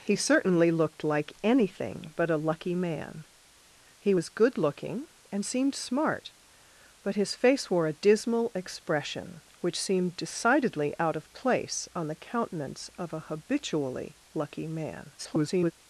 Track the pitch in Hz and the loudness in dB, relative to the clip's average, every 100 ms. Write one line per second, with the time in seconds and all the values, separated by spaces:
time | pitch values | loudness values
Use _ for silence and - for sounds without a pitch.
0 | - 202 - 311 190 170 170 165 156 - | 2 0 4 4 4 4 4 4 0 0
1 | 151 151 147 - 208 262 190 - 117 - | 0 0 -2 -2 2 4 2 0 -8 -6
2 | 160 - 165 156 156 160 180 175 180 156 | -10 -2 0 2 0 -2 -2 -2 -2 -4
3 | - 160 - - - - - - - - | -8 -14 -18 -20 -20 -20 -20 -20 -20 -2
4 | 202 185 165 - 233 247 156 - 143 190 | 2 2 0 2 2 4 0 0 -8 -6
5 | 320 - - 202 202 254 269 - - 247 | -10 -18 -8 -6 -4 0 0 -2 -4 -2
6 | 294 135 - - - - - - - - | 0 -2 -8 -20 -20 -20 -20 -20 -20 -8
7 | 196 196 190 - 247 277 - 180 160 151 | -4 -2 -2 2 4 4 2 2 2 4
8 | 202 214 - 233 233 185 185 - - 151 | 4 6 4 0 0 -4 -8 -12 -2 0
9 | - - 127 170 - - 175 - - 185 | 0 -10 -10 -16 -20 -4 -4 -2 0 0
10 | 180 - 165 - 233 285 226 151 147 - | 0 -4 -8 0 4 4 2 0 -2 0
11 | 165 156 - - 254 185 - - - 180 | -2 -2 -8 -4 0 0 0 -8 -6 -6
12 | 151 156 - 240 220 170 135 - - - | -6 -6 -6 -4 -4 -4 -8 -10 -14 -10
13 | 170 156 - 156 - 277 - 160 135 127 | -8 -8 -8 -10 -2 -4 -2 -2 -2 -6
14 | - - - 160 147 - 156 160 147 82 | -10 -14 -10 -6 -6 -6 -8 -6 -8 -10
15 | 147 - - 160 147 185 170 - | -16 -16 -4 0 2 2 0 -2